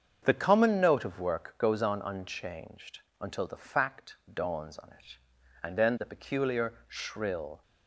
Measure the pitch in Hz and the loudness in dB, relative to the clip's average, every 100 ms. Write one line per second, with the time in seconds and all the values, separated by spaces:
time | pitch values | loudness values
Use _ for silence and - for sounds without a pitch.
0 | _ _ - - - 208 226 196 180 131 | _ _ 2 2 6 6 6 6 4 4
1 | 107 90 90 80 - _ 113 107 107 101 | 0 -4 -2 -2 -4 _ 2 2 0 0
2 | - 98 92 - 90 82 - - - - | -4 -8 -8 -10 -10 -10 -14 -18 -20 -20
3 | _ _ 95 - 90 - - 143 135 - | _ _ -10 -6 -6 -8 -4 -2 -2 -6
4 | - - - 101 87 80 78 - - - | -20 -20 -12 -6 -4 -4 -8 -14 -20 -20
5 | - - _ _ _ - 85 90 113 120 | -20 -20 _ _ _ -12 -8 2 2 2
6 | 104 - - 139 131 123 113 113 _ - | -6 -12 -6 -2 -2 -2 -4 -6 _ -12
7 | - 107 107 87 76 76 _ _ | -12 -6 -4 -4 -8 -14 _ _